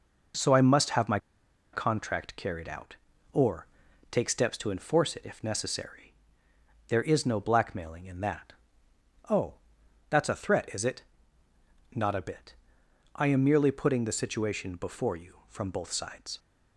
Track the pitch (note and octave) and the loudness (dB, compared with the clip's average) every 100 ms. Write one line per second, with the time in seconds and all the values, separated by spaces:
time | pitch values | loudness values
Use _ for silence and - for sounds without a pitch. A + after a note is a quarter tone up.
0 | _ _ _ - - C3 C3 C#3+ - - | _ _ _ -2 6 6 8 6 4 0
1 | A2 G#2 _ _ _ _ _ - A#2 G#2+ | 2 -2 _ _ _ _ _ -4 -2 -2
2 | - F2 - - G2+ E2+ D#2+ D2 - - | -2 -6 -6 -8 -6 -6 -8 -12 -14 -20
3 | _ _ _ - B2 E2+ - _ _ _ | _ _ _ 2 2 0 -14 _ _ _
4 | _ - A#2 - A#2+ - A2 F#2 - D#3+ | _ -2 -2 0 0 0 -4 -4 0 0
5 | D#3 - - - G#2+ G#2+ - - - - | 0 -6 -14 -8 -4 -4 -4 -8 -8 -16
6 | - _ _ _ _ _ _ _ - A#2 | -20 _ _ _ _ _ _ _ -2 0
7 | D#3 D3+ B2+ G#2+ G#2+ A2+ A2 G2 D#2+ E2 | 2 2 2 -2 2 2 2 -6 -12 -14
8 | F#2 F2+ G2+ F#2 - - _ _ _ _ | -14 -4 -4 -4 -12 -20 _ _ _ _
9 | _ _ - G#3 E2+ - _ _ _ _ | _ _ 0 0 0 -10 _ _ _ _
10 | _ A#2+ - G#2+ - G3 - G2+ A#2 - | _ 0 0 -4 2 2 2 -4 -4 -4
11 | _ _ _ _ _ _ _ _ _ A#2+ | _ _ _ _ _ _ _ _ _ -2
12 | G#2 G2+ F#2 F2 - - _ _ _ _ | 0 0 -6 -12 -16 -20 _ _ _ _
13 | _ - C#3+ C3+ C3+ D3+ C#3+ C3+ D3 B2+ | _ -2 2 4 6 6 4 2 0 2
14 | A2 - A#2+ - G#2+ G2 G2 F2+ F#2+ - | 0 -4 -4 -2 -2 -4 -8 -8 -10 -4
15 | A#2+ E2+ F2+ - _ - G2 F#2 E2 - | -4 -4 -12 -20 _ -8 -6 -4 -6 -8
16 | - - - - _ _ _ | -8 -12 -14 -14 _ _ _